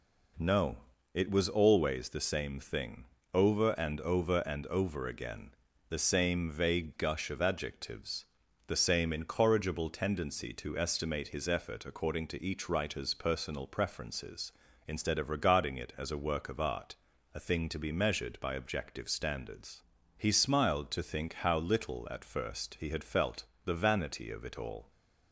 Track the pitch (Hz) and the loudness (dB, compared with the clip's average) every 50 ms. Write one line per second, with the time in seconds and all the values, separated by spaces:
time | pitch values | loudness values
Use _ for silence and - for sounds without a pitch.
0 | _ _ _ _ _ _ _ - 80 87 98 101 85 69 57 - - - _ _ | _ _ _ _ _ _ _ -2 2 4 4 4 4 2 -2 -8 -14 -20 _ _
1 | _ _ _ 87 92 - 98 98 92 95 - 107 104 110 107 92 76 69 65 64 | _ _ _ -2 0 4 4 2 2 4 4 6 8 8 8 8 6 2 0 -2
2 | 64 - - 78 - - - 76 73 71 69 67 - - - 73 64 58 53 57 | -6 -6 -4 -4 -2 0 -2 -2 -2 -2 -6 -8 -6 -4 -4 -4 -4 -6 -10 -16
3 | - - _ _ _ _ - 92 98 104 107 104 110 110 - - 82 76 76 73 | -18 -20 _ _ _ _ 4 6 6 6 6 4 2 2 2 2 0 -2 -2 -2
4 | - 80 90 90 85 82 90 87 - - 73 73 71 - 80 95 95 90 73 71 | 0 2 2 2 4 4 2 2 2 0 -4 -6 -4 -2 0 0 0 0 -2 -4
5 | 64 62 60 - 60 58 55 52 50 - - _ _ _ _ _ _ _ 82 78 | -4 -4 -6 -6 -6 -8 -8 -8 -12 -16 -20 _ _ _ _ _ _ _ -2 0
6 | - - 98 92 90 90 87 87 85 82 73 78 87 85 87 87 82 71 - - | 2 4 4 4 4 4 2 2 0 -2 0 2 2 4 4 2 0 -4 -4 -2
7 | - 78 76 76 - - 73 65 85 92 95 82 73 60 - _ - - 57 52 | 0 0 0 -2 -4 -6 -2 0 0 0 0 -2 -6 -8 -8 _ -10 -10 -10 -10
8 | - - - - - _ _ _ _ _ _ _ _ - 85 - - 95 90 87 | -8 -8 -8 -10 -10 _ _ _ _ _ _ _ _ -2 0 2 4 4 4 4
9 | 85 82 78 78 80 - - - 113 113 110 107 92 95 80 80 82 78 - - | 4 2 0 -2 -4 -6 0 2 4 6 6 4 2 0 0 0 -2 -4 -2 -2
10 | 95 101 104 87 82 71 - - - 58 57 - - 73 71 78 87 85 - - | -2 -2 0 0 -2 -4 -4 -6 -8 -8 -10 -8 -8 -6 -2 -2 0 0 0 -2
11 | 87 80 78 76 73 - - 73 69 85 87 87 - - 57 - - 69 - - | -2 -2 -2 -4 -4 -6 -6 -4 0 0 0 0 -2 -6 -10 -10 -10 -12 -6 -2
12 | - 80 78 82 80 73 - - - 95 95 - - - 85 78 76 73 - 71 | -2 0 0 -2 -4 -4 -6 -4 -4 -4 -4 -4 -2 0 0 0 0 -2 -4 -6
13 | 69 - - - - 85 82 - - - 76 69 67 - - - 101 - - - | -4 -4 -6 -2 0 0 0 0 -2 -6 -6 -6 -8 -6 0 -2 -2 -2 -2 -12
14 | 60 55 - - - - - - - - _ - - - - _ _ - 78 76 | -12 -8 -8 -8 -8 -8 -8 -8 -10 -10 _ -20 -20 -20 -20 _ _ -6 -6 -2
15 | - 82 80 76 73 67 78 76 - 95 92 92 82 71 65 64 60 - - - | 0 0 0 0 0 -2 -4 2 6 6 6 6 4 0 -6 -6 -10 -10 -10 -10
16 | 69 71 76 71 71 76 73 69 - - 69 69 78 71 57 50 - _ - _ | -6 -4 -4 -2 -2 -2 -2 -2 -4 -6 -4 -2 -2 -2 -2 -4 -8 _ -18 _
17 | _ _ _ _ _ _ _ 73 - - 87 85 82 80 - 78 76 76 76 87 | _ _ _ _ _ _ _ -12 -2 0 0 2 2 -2 -2 -4 -4 -2 0 2
18 | 101 107 - - 64 58 - - - 67 67 67 64 - - 69 - - _ 64 | 2 2 2 0 -4 -6 -8 -6 -6 -4 -4 -4 -6 -4 -6 -6 -6 -6 _ -10
19 | 62 - - - - 78 71 67 64 - 50 - - - - - _ _ _ _ | -6 -6 -4 -2 -2 -2 -2 -4 -6 -10 -14 -14 -14 -18 -18 -18 _ _ _ _
20 | _ _ _ - - 107 104 - - 135 139 143 131 92 76 71 73 - - 90 | _ _ _ -2 0 4 4 4 4 6 4 6 6 4 4 2 -2 -2 -4 -6
21 | 80 - - 76 78 82 - - - 90 82 80 82 87 110 110 - - 64 60 | -4 -2 -2 -2 -2 -2 -4 0 2 4 4 4 4 2 2 2 2 -4 -6 -8
22 | 60 - - - - - - - 62 55 - - - - - - 78 73 76 78 | -6 -8 -8 -10 -10 -6 -4 -4 -4 -4 -6 -8 -8 -8 -8 -6 -4 -2 -2 -4
23 | - - - 95 78 62 - - - _ _ _ _ 92 85 82 92 107 107 101 | -4 2 2 2 2 2 0 -8 -14 _ _ _ _ -2 0 2 4 4 4 4
24 | 78 69 - - 60 55 55 53 58 62 - - 58 57 55 53 53 _ _ _ | 0 -4 -6 -8 -8 -8 -8 -8 -8 -10 -8 -6 -8 -6 -8 -10 -12 _ _ _
25 | _ _ _ _ _ _ | _ _ _ _ _ _